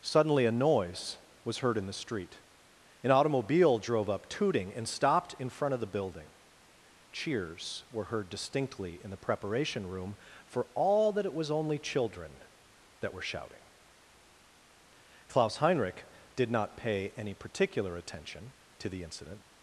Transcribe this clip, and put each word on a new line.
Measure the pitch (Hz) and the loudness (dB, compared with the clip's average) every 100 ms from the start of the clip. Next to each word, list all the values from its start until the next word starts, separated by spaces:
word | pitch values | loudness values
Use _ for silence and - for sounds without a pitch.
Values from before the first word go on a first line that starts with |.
Suddenly | - 156 156 147 117 | 6 4 6 6 4
a | |
noise | 117 143 135 87 87 - - - - | 4 4 4 2 -6 -10 -12 -18 -10
was | 120 - | -8 0
heard | 127 107 | 0 0
in | |
the | 95 | -2
street. | 98 - 113 85 - - - - - - - | -8 -6 -6 -8 -14 -20 -20 -20 -20 -20 -4
An | 120 | 4
automobile | 135 151 139 104 165 170 113 | 6 6 2 2 6 6 4
drove | 95 113 104 | 2 0 2
up | 95 - | -2 -4
tooting | - 202 139 92 | 0 2 2 -2
and | 117 113 | -6 -6
stopped | - 139 165 - - | 0 4 4 0 -8
in | 127 | -8
front | - 143 | -4 -2
of | 131 | -2
the | 107 | -2
building. | 101 95 85 76 - - - - - - - - | -4 -4 -8 -16 -20 -20 -20 -20 -20 -20 -20 -14
Cheers | - 165 123 85 85 - - - | -8 -2 -2 -2 -8 -10 -10 -8
were | 113 | -8
heard | 101 113 92 | -4 -4 -4
distinctly | 101 - 139 131 - 92 85 | -8 -4 -4 -4 -6 -8 -8
in | 101 | -12
the | 95 | -6
preparation | - 107 101 113 147 120 92 | -2 -2 0 -2 -2 -4 -6
room, | 92 92 104 - - | -6 -8 -10 -16 -20
for | - 123 - | -8 -6 -4
all | - 175 208 214 | 0 2 4 4
that | 202 | 2
it | 196 | -2
was | 147 151 | -4 -2
only | 151 156 147 | 0 0 -2
children | - 147 117 87 78 67 - - - - - - | 0 0 0 -4 -14 -16 -20 -20 -20 -20 -20 -8
that | 101 | -8
were | 92 | -6
shouting. | - 76 - - - - - - - - - - - - - - - - - - - | -6 -8 -10 -18 -20 -20 -20 -20 -20 -20 -20 -20 -20 -20 -20 -20 -20 -20 -20 -20 0
Klaus | 135 113 - | 4 4 6
Heinrich | 156 175 92 - - - - | 4 6 2 -2 -18 -20 -10
did | - 120 | -2 2
not | 117 104 - | 2 0 -4
pay | 120 98 95 - | 0 0 -2 -6
any | 107 | -8
particular | 98 - - 190 - 98 87 | -8 -12 0 0 2 -2 -6
attention | - 80 76 78 113 - - - | -10 -12 -12 -14 -16 -18 -20 -10
to | 101 | -8
the | 92 | -8
incident. | 82 - 71 104 - - | -10 -12 -14 -16 -18 -20